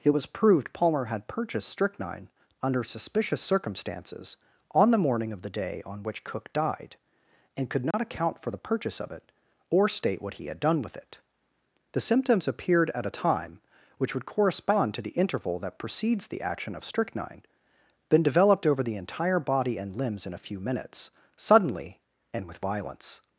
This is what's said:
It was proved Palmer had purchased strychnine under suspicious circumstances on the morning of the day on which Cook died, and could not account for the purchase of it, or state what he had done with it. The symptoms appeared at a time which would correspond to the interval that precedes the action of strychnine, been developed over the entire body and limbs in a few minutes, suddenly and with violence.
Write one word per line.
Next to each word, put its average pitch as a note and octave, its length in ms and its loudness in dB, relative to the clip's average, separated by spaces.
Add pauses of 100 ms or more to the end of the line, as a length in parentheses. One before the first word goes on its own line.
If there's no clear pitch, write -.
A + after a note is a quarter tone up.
It D3 80 8
was D3 180 2
proved F#3+ 460 4
Palmer D#3 320 2
had G#2+ 220 -4
purchased G#3+ 420 -6
strychnine F#2+ 600 -4 (340)
under C3 200 2
suspicious - 580 -4
circumstances - 960 -4 (360)
on G#3 180 8
the A#3 60 4
morning A#2 360 2
of F#2 100 -10
the G#2 60 -6
day F2+ 360 -4
on G2+ 180 -10
which G#2+ 200 -8
Cook - 300 -10
died, - 440 -4 (600)
and C3 120 -2
could C3 160 -2
not F#3 160 -2
account E3+ 400 -4
for A#2 100 -4
the G2 60 -8
purchase - 440 -4
of - 100 -6
it, - 200 -14 (400)
or G3 180 6
state - 320 -2
what G2 140 -8
he E2 140 -12
had D#2 140 -8
done D3+ 220 2
with - 140 -10
it. - 220 -18 (760)
The C3 80 0
symptoms A#3+ 460 2
appeared E3+ 480 2
at G#2+ 120 -4
a G2 40 -2
time F2+ 520 -2 (360)
which - 160 -2
would B2+ 120 -4
correspond G3 680 2
to G#2 60 -6
the G2+ 100 -6
interval A2+ 480 0
that F#2 200 -8
precedes G#3+ 480 -2
the G#2 140 -8
action F2 340 -6
of E2 80 -10
strychnine, - 600 -4 (680)
been D#3+ 140 8
developed F3+ 440 6
over C3+ 160 4
the A2+ 140 -2
entire E3+ 420 -2
body C3 380 0
and F#2+ 180 -6
limbs A2 320 -4
in F2+ 60 -6
a F2 100 -10
few G2+ 160 -8
minutes, - 520 -6 (260)
suddenly G2+ 640 4 (320)
and G2 140 -4
with - 100 -14
violence. F#2+ 640 -4 (180)